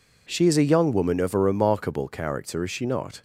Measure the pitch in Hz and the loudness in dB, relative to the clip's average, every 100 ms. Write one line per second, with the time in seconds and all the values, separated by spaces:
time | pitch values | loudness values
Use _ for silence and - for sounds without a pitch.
0 | _ _ - - 175 151 147 160 165 101 | _ _ -12 2 4 4 4 4 4 2
1 | 87 90 92 101 98 101 107 104 - 73 | 0 0 0 2 2 2 2 2 -2 -4
2 | 67 - 80 69 - 82 90 - 123 120 | -6 -6 -6 -6 -6 -6 -6 -6 -4 -4
3 | - - | -6 -12